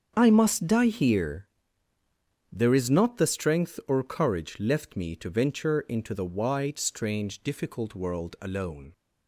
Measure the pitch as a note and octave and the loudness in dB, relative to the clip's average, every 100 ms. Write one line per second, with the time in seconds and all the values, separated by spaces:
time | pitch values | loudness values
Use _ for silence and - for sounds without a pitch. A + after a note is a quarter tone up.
0 | _ - A#3+ G#3+ A3 - E3 A3 A#3+ G#3 | _ 4 6 8 6 0 2 4 2 2
1 | C3 G#2 D#2 D2+ - _ _ _ _ _ | 2 4 0 -6 -12 _ _ _ _ _
2 | _ _ _ _ _ F2+ A#2+ C3+ B2 D3 | _ _ _ _ _ 0 4 4 4 4
3 | A#3+ - D#3+ - D3+ E3 E3+ - - C3+ | 4 2 -2 0 0 0 -2 -8 -2 -2
4 | C3 - D3+ F2 D#2+ - G#2 D3+ - G2+ | -2 -2 0 0 -6 -6 -2 -2 -4 -6
5 | E2+ E2+ F#2 F#2+ C#3 - D#3+ D3+ - A#2 | -6 -6 -4 0 0 -2 -2 -2 -2 -6
6 | - G2+ F2+ F#2 A#2+ C#3 C#3+ - - - | -4 -6 -4 -2 -2 -2 -4 -4 -8 -4
7 | A2 G#2+ G#2 - - C#3+ D#3 - A2 F#2 | -4 -2 -6 -6 -8 -6 -8 -6 -8 -6
8 | F2+ F2 E2+ - F#2+ F#2+ F#2 D2+ C#2 _ | -4 -4 -6 -10 -8 -4 -6 -8 -16 _
9 | _ _ | _ _